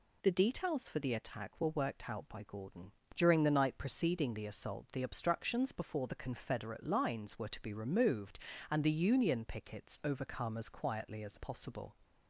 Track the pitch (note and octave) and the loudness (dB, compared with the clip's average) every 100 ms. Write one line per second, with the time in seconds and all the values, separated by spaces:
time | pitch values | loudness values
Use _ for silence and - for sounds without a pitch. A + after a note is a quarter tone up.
0 | _ _ G3 F3+ G#3 - F4+ D#4 - D3 | _ _ 4 6 4 4 -2 0 0 -2
1 | C#3 A2+ - A2 G2 - D#3+ D#3 C#3 - | 0 -2 -4 -8 -10 -2 -2 0 -2 -4
2 | - G#2+ D#2 G#2 G#2+ G2+ F#2+ F2 F#2+ _ | -6 -6 -6 -12 -8 -10 -10 -12 -16 _
3 | _ - E3+ E3 D3+ D3 C3+ - C3+ - | _ 4 6 8 6 6 4 0 2 4
4 | E3 F3 C3 G#2+ G#2 - - G#2 A#2 C3 | 4 2 0 -2 -2 -2 -2 -4 -6 -6
5 | B2+ - - E3+ - A#3+ C4 - - D3 | -2 0 0 0 0 0 0 -2 -4 -2
6 | B2+ - B2+ A#2+ - B2 A2 A2 C#3 G#3+ | -2 -4 -6 -8 -2 -2 -2 -8 -2 0
7 | C4 A2+ G#2+ - G#2+ - A2 G#2 A2+ F#3+ | 0 -2 -4 -4 -6 -6 -6 -4 0 2
8 | B3 A2+ G2 - - - - D3+ D3 D#3 | 4 2 -4 -12 -14 -14 -4 2 2 4
9 | F3+ C4 A3 A#2 A2 A2+ - G#2+ - - | 4 4 4 0 -4 -8 -8 -10 -4 -2
10 | D3 C3+ C3 - A#2 A2 A2+ - C#3+ A2 | 0 -2 -6 -4 -4 -2 -4 -2 -4 -2
11 | - G#2+ G#2 - - B2 - A2 G2+ _ | -6 -8 -4 -4 -4 -2 -2 -2 -12 _
12 | _ _ | _ _